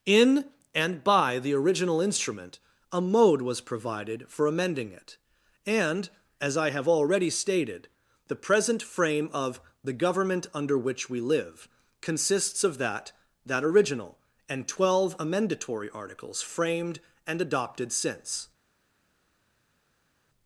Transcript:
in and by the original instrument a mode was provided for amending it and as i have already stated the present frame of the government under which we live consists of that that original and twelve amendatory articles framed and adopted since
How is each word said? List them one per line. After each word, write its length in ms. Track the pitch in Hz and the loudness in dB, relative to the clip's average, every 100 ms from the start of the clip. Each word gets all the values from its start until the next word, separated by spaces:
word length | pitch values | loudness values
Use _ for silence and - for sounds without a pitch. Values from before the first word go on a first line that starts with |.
in 400 | - 208 247 277 277 _ _ | 6 6 8 4 -2 _ _
and 300 | 156 165 175 | -2 -2 0
by 340 | 190 202 139 127 | 4 4 4 0
the 160 | 135 | 0
original 480 | 139 156 170 180 160 | 2 2 2 0 0
instrument 560 | 196 - - 104 90 - _ _ _ | 0 0 -4 -8 -12 -18 _ _ _
a 100 | 180 | -2
mode 420 | 180 220 220 143 | 2 6 6 6
was 180 | 127 120 | 0 -6
provided 640 | - 120 117 107 104 113 - | -6 -6 -4 -6 -6 -8 -10
for 200 | - 147 | -2 0
amending 440 | 165 185 143 107 | 0 -2 -4 -8
it 260 | 90 - - _ _ _ _ | -12 -20 -20 _ _ _ _
and 440 | - 220 165 175 185 _ _ _ | -2 0 0 -2 -6 _ _ _
as 180 | 143 143 | -2 0
i 140 | 156 | 0
have 160 | 139 139 | 0 4
already 420 | 165 147 196 175 | 4 4 2 2
stated 580 | - - 185 123 87 - _ _ _ _ | 0 0 0 -2 -8 -16 _ _ _ _
the 80 | |
present 460 | 135 - 208 233 226 | -8 2 2 2 -2
frame 480 | - - 160 151 151 | -4 -2 0 0 -2
of 300 | 147 131 120 - _ | -4 -4 -6 -18 _
the 100 | 139 | -8
government 540 | 123 175 180 190 180 175 | 0 0 2 0 -2 -4
under 200 | 151 143 | -6 0
which 320 | 139 123 131 - | 0 0 -6 -6
we 140 | 123 | -6
live 480 | 120 151 87 - - _ _ _ | 0 0 -2 -16 -20 _ _ _
consists 640 | - 156 - 196 - - | -6 -4 0 0 0 0
of 160 | 196 127 | -2 0
that 320 | 120 104 - _ _ _ | -4 -4 -12 _ _ _
that 180 | - 131 | -4 -2
original 540 | 151 190 165 131 90 - _ _ - | 4 4 4 -2 -8 -18 _ _ -8
and 180 | 135 120 | -8 -6
twelve 480 | - 185 185 190 - | 0 2 4 0 -4
amendatory 720 | 156 190 214 156 - 110 104 | -4 -2 -2 -4 -6 -6 -8
articles 500 | 107 98 98 - - | -10 -14 -14 -10 -10
framed 580 | - - 170 170 170 151 _ _ - | -8 -4 -2 -2 -4 -8 _ _ -8
and 120 | 165 | -4
adopted 540 | 170 139 120 - 120 | -2 -2 -2 -6 -4
since 540 | - 151 104 - - - _ _ _ _ _ _ _ _ _ _ _ _ _ _ _ _ _ _ _ | -2 -4 -6 -10 -10 -10 _ _ _ _ _ _ _ _ _ _ _ _ _ _ _ _ _ _ _